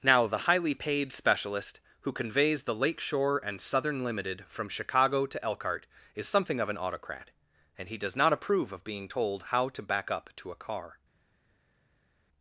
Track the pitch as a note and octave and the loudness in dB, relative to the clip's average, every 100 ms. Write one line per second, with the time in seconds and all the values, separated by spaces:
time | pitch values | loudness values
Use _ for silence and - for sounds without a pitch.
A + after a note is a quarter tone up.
0 | C3+ C3 A2+ G#2 - F3+ E3+ C#3 D3+ C#3+ | 8 6 6 2 4 4 2 -2 -2 -2
1 | C3+ - A#2+ G#2 G2+ G2+ - - _ _ | -2 0 2 2 0 -4 -4 -18 _ _
2 | - - A#2 A#2 D3+ D3+ B2+ A2 C#3+ D#3+ | -6 -4 -2 2 2 2 -2 0 0 -2
3 | - C#3+ C#3 C#3+ G#2 G2+ - C3+ D3 C#3 | -2 0 2 0 -4 -8 -2 0 0 -2
4 | B2 G#2+ F#2+ F#2 - - G#2 - A2 C3 | -2 -2 -4 -6 -10 -8 -6 -6 0 4
5 | C3 C#3 C#3 - A2+ G#2 F#2+ E2+ - - | 4 2 0 -2 -4 -4 -4 -4 -8 -20
6 | - - G#2 G3+ F#3+ C3 G#2 G2+ F#2 E2+ | -14 -10 0 0 2 -2 -2 -2 -4 -4
7 | - C2+ - _ _ _ _ - F#2 A2 | -8 -10 -12 _ _ _ _ -14 -10 -4
8 | G2+ A#2 D#3 D3+ - G3 A#2 F#2+ - G2+ | -4 2 2 2 2 0 0 -6 -6 -8
9 | F#2+ C3 G#2+ G2 - B2 C3 - G2+ G2+ | -4 0 0 -2 0 0 0 -4 -2 -2
10 | - F#2 - - F2+ F2 - G#2 E2+ - | 0 -4 -4 -14 -12 -10 -8 -8 -8 -18
11 | _ _ _ _ _ _ _ _ _ _ | _ _ _ _ _ _ _ _ _ _
12 | _ _ _ _ | _ _ _ _